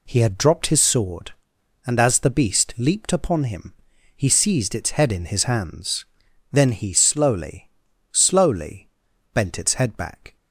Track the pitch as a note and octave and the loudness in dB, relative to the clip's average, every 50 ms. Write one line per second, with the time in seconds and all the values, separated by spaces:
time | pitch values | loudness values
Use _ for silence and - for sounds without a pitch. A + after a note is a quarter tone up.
0 | _ - - A#2+ A#2 A2+ F#2+ - - D3+ E3+ E3+ - - D#3+ - - - - B2+ | _ 0 2 2 2 2 0 2 4 2 4 4 0 0 2 2 2 2 2 0
1 | G#2 F#2 F2 E2 F#2+ - - _ _ _ _ _ _ _ _ _ _ A#2+ A#2+ A#2 | -2 -2 -8 -12 -14 -18 -20 _ _ _ _ _ _ _ _ _ _ -2 2 4
2 | A#2 - A2+ - - C#3 - D#3 C3+ F#2 F#2+ - - - - - A#2 C#3 F#3+ G#3+ | 4 4 4 2 0 2 2 2 0 0 0 0 -2 -2 -2 -2 0 0 0 -2
3 | - - - - - - F3 D#3 C#3 A#2+ G2+ E2 - - - _ _ _ _ _ | -2 -4 -4 -2 0 -2 0 0 0 -4 -6 -10 -12 -16 -20 _ _ _ _ _
4 | _ _ _ - C#3 C3+ - - - G#3+ G3 C#3+ G2 - - A2+ - - - - | _ _ _ -2 0 2 2 2 2 2 0 0 -2 -2 -6 -4 -6 -4 0 0
5 | D3+ B2 G2+ F2 E2+ - G#2+ F#2+ - - B2 A2+ F#2 D#2+ - D#2+ E2+ - - - | 2 2 0 -4 -4 -4 -2 -2 0 0 0 -2 -2 -6 -10 -12 -8 -6 -6 -8
6 | - _ _ _ _ _ _ _ _ _ - C#3+ C#3 B2+ A2+ F#2 A2 G2 F2 - | -8 _ _ _ _ _ _ _ _ _ 2 2 2 2 2 -2 -6 -4 0 2
7 | - - - D3 D3 C#3 A2+ F2 D2 D2+ - F2+ _ _ _ _ _ _ _ _ | 2 2 2 2 2 2 0 0 -6 -10 -12 -16 _ _ _ _ _ _ _ _
8 | _ _ - C3+ - - F3+ F#3+ F#3+ D#3+ A2 E2+ D2+ D#2 - F#2+ _ _ _ _ | _ _ -2 0 0 2 4 4 4 4 2 -2 -6 -10 -12 -16 _ _ _ _
9 | _ _ _ _ _ _ _ B2 G#2 E2+ - - E2 - - - C3 A#2 - - | _ _ _ _ _ _ _ -2 -2 -2 -6 -6 -4 -4 0 0 0 -2 -2 -8
10 | E2+ D#2 - _ _ - _ _ _ _ | -10 -10 -10 _ _ -20 _ _ _ _